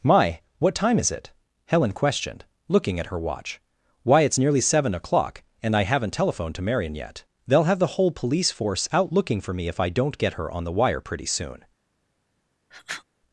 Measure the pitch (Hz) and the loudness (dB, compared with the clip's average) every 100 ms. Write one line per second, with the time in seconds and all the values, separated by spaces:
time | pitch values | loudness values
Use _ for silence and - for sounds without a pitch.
0 | 131 185 90 85 _ _ 180 - 220 226 | 6 4 4 -4 _ _ -2 0 0 2
1 | - - - _ _ _ _ 170 120 98 | 0 -4 -12 _ _ _ _ 2 2 0
2 | 143 - - - - _ - 190 107 87 | -2 -2 -8 -12 -20 _ 0 0 0 -4
3 | 80 90 82 64 - - _ _ _ _ | -4 -4 -4 -6 -10 -14 _ _ _ _
4 | 120 147 139 - 139 143 117 156 135 87 | 4 6 6 2 2 2 2 2 0 -4
5 | - 165 - - _ _ 113 107 90 139 | 0 0 0 -8 _ _ 0 0 2 0
6 | 104 - 185 - 82 76 92 127 80 76 | -2 -2 -2 -2 -6 -4 -2 -2 -4 -8
7 | 58 - _ _ - 139 160 190 180 - | -12 -16 _ _ 2 4 4 2 0 2
8 | 185 - 120 156 175 - 104 92 - 165 | 0 0 -2 0 -2 -2 -4 -2 0 0
9 | 190 170 190 107 - 90 85 - 90 87 | 2 0 0 -2 -2 -4 -4 -2 -2 0
10 | 143 - 101 - 80 87 85 90 120 71 | -2 0 -2 -2 -6 -4 -4 0 0 0
11 | - 73 - - 78 64 _ _ _ _ | -6 -8 -6 -6 -6 -12 _ _ _ _
12 | _ _ _ _ _ _ _ - - - | _ _ _ _ _ _ _ -20 -14 -14
13 | _ _ _ | _ _ _